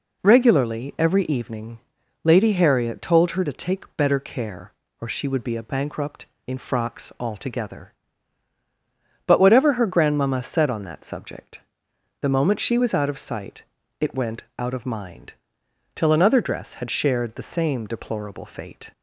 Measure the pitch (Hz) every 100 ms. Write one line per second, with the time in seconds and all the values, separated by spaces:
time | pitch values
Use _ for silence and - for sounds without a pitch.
0 | _ _ 190 247 240 165 117 113 135 -
1 | 160 196 180 131 113 110 110 117 _ _
2 | _ _ 156 175 220 185 170 127 117 -
3 | - 170 175 180 165 - - 190 - -
4 | 143 139 - - 110 92 92 _ _ _
5 | 117 - 139 135 120 113 110 135 143 -
6 | 147 - - _ - 127 - 127 117 -
7 | - - 120 107 139 120 104 82 95 _
8 | _ _ _ _ _ _ _ _ _ _
9 | _ _ - 170 190 233 294 233 214 170
10 | 151 147 139 131 123 - 147 110 95 78
11 | - 85 - - _ - _ _ _ _
12 | _ _ 139 135 151 202 - 240 247 156
13 | 143 139 - 113 98 - _ _ _ _
14 | 156 127 117 110 - - 123 123 127 110
15 | 92 85 - - _ _ _ _ _ -
16 | 156 156 190 247 - 85 104 - 120 -
17 | 143 123 120 - - - 165 131 107 113
18 | - 110 104 92 90 - 87 - - _